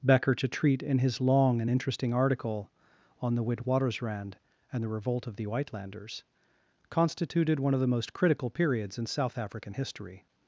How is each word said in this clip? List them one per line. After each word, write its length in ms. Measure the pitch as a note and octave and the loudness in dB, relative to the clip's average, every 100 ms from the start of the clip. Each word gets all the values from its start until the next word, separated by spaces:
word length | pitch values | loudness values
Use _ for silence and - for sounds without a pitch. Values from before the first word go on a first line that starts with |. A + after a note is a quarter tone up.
Becker 300 | C3 C3 - | 6 6 6
to 140 | B2 B2+ | 0 -2
treat 340 | - D3+ C3+ | 2 2 2
in 160 | D3 C3 | 2 2
his 240 | C3 - | 2 2
long 400 | B2+ C3+ C3+ A#2 | 4 6 4 2
and 80 | A2+ | 2
interesting 460 | B2 - - B2 | 0 0 -2 -2
article 560 | B2 C3+ C3 A#2 G#2+ G2 _ _ _ _ _ | 2 2 0 -2 -6 -8 _ _ _ _ _
on 140 | B2 | -2
the 100 | A#2+ | 0
Witwatersrand 880 | A#2 A#2 B2 C3 C3 - A#2 G#2 G2+ - _ _ _ | 0 -2 0 0 0 -2 -6 -6 -8 -12 _ _ _
and 100 | B2+ | -6
the 60 | A2+ | -4
Revolt 380 | A2 A2+ B2 A#2+ | -4 -2 -4 -6
of 100 | G#2 | -8
the 80 | |
Uitlanders, 760 | G#2 A#2 C#3+ G#2 G2 G2 G#2 - _ _ _ _ _ _ _ | -4 -4 -6 -8 -10 -12 -12 -16 _ _ _ _ _ _ _
constituted 720 | - E3+ - D#3+ E3+ D#3 D3+ | 2 2 0 -2 2 2 2
one 140 | C#3 | 2
of 60 | C3 | 2
the 60 | B2+ | 2
most 280 | A#2+ A2+ | 2 -2
critical 340 | - F3+ D3 B2 | 2 2 2 -2
periods 480 | - E3 A#2+ G2+ - | 0 0 0 -2 -6
in 80 | |
South 320 | A#2 - B2+ - | -4 -2 -2 -2
African 380 | G#2+ A2 - | -6 -8 -8
history. 520 | G2+ C3+ - F#2+ F#2+ _ _ | -6 -6 -8 -14 -14 _ _